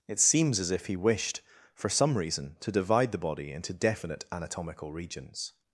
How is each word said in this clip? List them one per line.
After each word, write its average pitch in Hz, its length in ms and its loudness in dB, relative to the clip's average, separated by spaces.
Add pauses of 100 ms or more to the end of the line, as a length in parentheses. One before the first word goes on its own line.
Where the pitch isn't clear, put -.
"It 104 120 -4
seems 143 400 6
as 92 120 0
if 90 160 0
he 98 80 -2
wished, 98 460 0 (340)
for - 120 -4
some 143 300 4
reason, 80 440 -4
to 110 100 -4
divide 107 400 4
the 95 100 -4
body 76 320 -4
into 87 220 -8
definite 87 580 -2
anatomical 80 640 -8
regions." - 580 -10 (220)